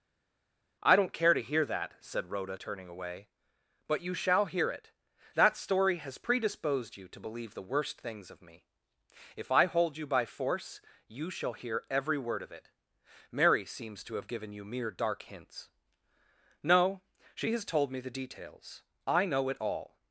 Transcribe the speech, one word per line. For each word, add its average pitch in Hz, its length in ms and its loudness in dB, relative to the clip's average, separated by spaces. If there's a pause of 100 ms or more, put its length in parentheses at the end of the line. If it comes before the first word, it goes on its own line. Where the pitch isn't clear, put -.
(800)
"I 156 140 8
don't 202 180 2
care 165 200 4
to 131 100 2
hear 147 220 0
that," 92 340 -4
said 95 320 -6
Rhoda, 95 260 -4
turning 95 360 -8
away. 90 400 -8 (580)
"But 151 140 0
you 175 120 -4
shall 185 340 2
hear 165 240 0
it. - 200 -10 (440)
That 208 220 6
story 190 420 2
has 143 200 -10
predisposed 165 800 0
you 95 120 -14
to - 120 -16
believe 113 340 -8
the 95 160 -10
worst 143 300 -2
things 107 300 -10
of 85 120 -16
me. 82 240 -20 (680)
If 110 160 -10
I 147 140 8
hold 165 320 2
you 156 80 -6
by 131 180 2
force, 143 560 -4 (280)
you 143 220 -8
shall 127 220 -4
hear 113 380 -4
every 139 280 0
word 117 240 -2
of 87 100 -12
it. - 180 -16 (600)
Mary 135 360 4
seems 107 380 -10
to 117 100 -6
have 101 120 -4
given 104 260 -6
you 104 120 -8
mere 117 260 -4
dark 107 340 -2
hints," - 460 -16 (920)
"No; 180 400 4 (320)
she 147 180 -2
has 233 140 -4
told 143 260 2
me 131 80 -4
the 123 100 -8
details. 95 720 -12 (240)
I 170 200 4
know 135 240 2
it 131 100 -4
all." 92 380 -2 (120)